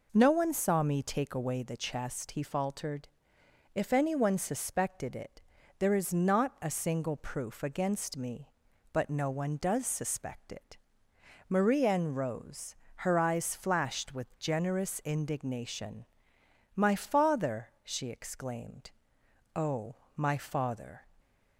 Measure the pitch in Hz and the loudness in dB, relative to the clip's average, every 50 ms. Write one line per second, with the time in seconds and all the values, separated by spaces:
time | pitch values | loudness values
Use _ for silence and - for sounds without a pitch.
0 | _ _ - 208 240 277 311 339 339 330 302 - - - 170 160 151 147 143 139 | _ _ 6 8 8 10 8 6 2 2 0 0 2 4 4 4 4 2 0 0
1 | 135 - - 147 143 - - 131 123 127 127 127 123 - 120 - - - - 123 | -2 -2 -2 -2 -2 -2 -4 -4 -2 -2 -2 -2 -4 -6 -8 -8 -6 -6 -4 -4
2 | 123 123 - - - - - 151 143 - - 143 139 139 139 - - 151 147 147 | -4 -4 -6 -8 -10 -6 -6 -6 -6 -2 -2 -2 -2 -2 -4 -6 -6 -6 -6 -6
3 | - - _ _ _ _ _ _ _ _ _ _ _ _ _ 202 202 - 247 262 | -10 -16 _ _ _ _ _ _ _ _ _ _ _ _ _ -4 0 2 4 4
4 | 294 320 320 285 233 202 190 180 - - 143 - - - - 185 190 190 - - | 4 2 2 2 2 2 2 0 -2 -4 -6 -6 -6 -4 -2 -2 -2 -2 -2 -8
5 | 139 123 101 113 110 - _ - - - _ - - - _ _ 190 196 202 196 | -8 -6 -6 -8 -12 -12 _ -20 -20 -20 _ -20 -20 -20 _ _ 2 4 4 2
6 | 175 - 180 175 175 190 196 220 254 - - _ - 156 - - - 170 165 165 | 2 2 2 2 4 4 4 4 2 0 -4 _ -6 -4 -4 -2 -2 0 0 0
7 | 151 160 151 - - - - 151 123 110 - - - 147 139 - 185 196 208 - | -2 -2 -4 -6 -8 -6 -4 -4 -4 -4 -6 -6 -8 -6 -2 -2 0 0 0 -2
8 | - - - - 127 123 117 - 143 _ _ _ _ _ _ _ _ _ - 160 | -4 -8 -6 -6 -6 -6 -6 -8 -12 _ _ _ _ _ _ _ _ _ 0 0
9 | - - 147 147 143 139 131 139 143 147 151 147 - 180 202 262 254 - - - | 0 2 0 -2 0 -2 -2 -2 -2 -4 -4 -2 0 0 0 0 0 -2 -4 -4
10 | - - - - - - - - _ - - - _ _ - - _ _ _ _ | -4 -6 -6 -6 -6 -10 -12 -12 _ -16 -16 -16 _ _ -20 -20 _ _ _ _
11 | _ _ _ _ - - - - - _ 185 185 190 214 262 294 269 214 196 180 | _ _ _ _ -20 -20 -20 -20 -6 _ 2 4 6 6 6 6 4 4 4 4
12 | 170 156 135 135 135 127 110 - - - 143 - - - - - - - - - | 2 0 0 -2 -2 -2 -4 -6 -10 -14 -14 -14 -14 -14 -16 -20 -20 -20 -18 -2
13 | - 185 175 170 165 165 165 170 165 - - - - 190 185 170 147 127 - - | 2 4 4 4 4 4 2 0 -2 -4 -6 -4 0 2 2 2 2 0 -2 -6
14 | - - 139 127 123 - - _ - 160 156 160 175 185 185 190 196 190 - - | -8 -6 -8 -8 -8 -8 -12 _ -2 0 0 2 2 0 0 0 -2 -2 -6 -6
15 | _ 147 151 156 151 143 151 143 - 131 127 120 120 - - - 107 104 107 110 | _ -2 -2 -2 0 -2 -4 -4 -2 -4 -4 -4 -6 -8 -8 -8 -8 -10 -10 -14
16 | 113 _ _ _ _ _ _ _ _ _ _ _ _ _ _ 190 208 208 202 196 | -16 _ _ _ _ _ _ _ _ _ _ _ _ _ _ 2 4 4 2 0
17 | - - - 285 302 311 302 240 180 131 110 110 117 - _ _ _ - - - | -2 2 4 4 6 6 4 2 0 -2 -2 -4 -8 -12 _ _ _ -8 -8 -6
18 | 139 123 110 _ - - - - 135 127 120 120 107 110 - - - - _ _ | -6 -8 -8 _ -12 -12 -12 -8 -8 -8 -8 -8 -10 -12 -16 -18 -20 -20 _ _
19 | _ _ _ _ _ _ _ _ _ _ _ 170 156 151 139 117 104 113 131 _ | _ _ _ _ _ _ _ _ _ _ _ -2 -2 0 -2 -2 -6 -8 -14 _
20 | _ _ _ - 151 143 143 139 - - - 143 127 123 117 98 - 64 - - | _ _ _ -2 0 0 0 -2 -4 -4 -2 0 0 0 -2 -6 -10 -18 -18 -20
21 | - _ _ _ _ _ _ _ _ _ _ | -20 _ _ _ _ _ _ _ _ _ _